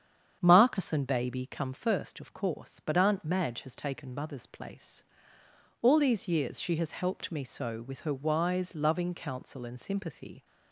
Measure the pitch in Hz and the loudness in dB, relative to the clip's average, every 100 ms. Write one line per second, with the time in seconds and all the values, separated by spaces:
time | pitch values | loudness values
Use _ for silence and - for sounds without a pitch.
0 | _ _ _ _ 175 180 247 - - 147 | _ _ _ _ 8 10 10 4 -2 -2
1 | 131 127 123 127 127 - 131 127 226 180 | 0 -2 0 -4 -6 -4 -6 -2 -2 -2
2 | 135 - - - 190 - - - - 156 | -4 -14 -16 -4 -4 -2 -10 -10 -2 2
3 | 196 202 151 185 143 117 123 - 143 135 | 2 0 -2 -2 -2 -4 -12 -8 -6 -6
4 | 131 127 147 139 - - 123 139 - - | -8 -6 -6 -8 -12 -12 -12 -12 -14 -16
5 | _ _ _ - - _ _ _ 240 311 | _ _ _ -20 -20 _ _ _ 4 6
6 | 285 220 - 165 131 - - 160 165 - | 6 2 2 0 0 -2 -2 0 -2 -2
7 | 180 - - 156 131 - 123 113 120 131 | -4 -4 -6 -6 -4 -4 -4 -4 -8 -6
8 | 156 135 151 156 175 185 180 156 151 160 | -4 -2 0 2 2 0 -2 0 2 2
9 | 175 170 151 127 - 127 120 123 - 196 | -2 -4 -6 -6 -8 -8 -8 -8 -4 -4
10 | 123 - - - _ _ _ | -4 -10 -14 -14 _ _ _